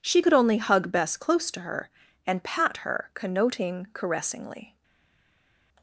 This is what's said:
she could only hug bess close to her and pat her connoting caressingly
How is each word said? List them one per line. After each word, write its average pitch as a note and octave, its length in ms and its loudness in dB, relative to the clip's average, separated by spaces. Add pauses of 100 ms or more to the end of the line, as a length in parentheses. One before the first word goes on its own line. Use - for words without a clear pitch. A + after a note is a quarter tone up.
she - 220 2
could E4+ 120 4
only A#3+ 260 6
hug F#3+ 340 2
bess F3 240 0
close E4 340 0
to - 100 -12
her - 280 -8 (360)
and F#3 180 -2
pat - 340 -2
her - 380 -6
connoting F#3 800 -2
caressingly - 840 -8 (1080)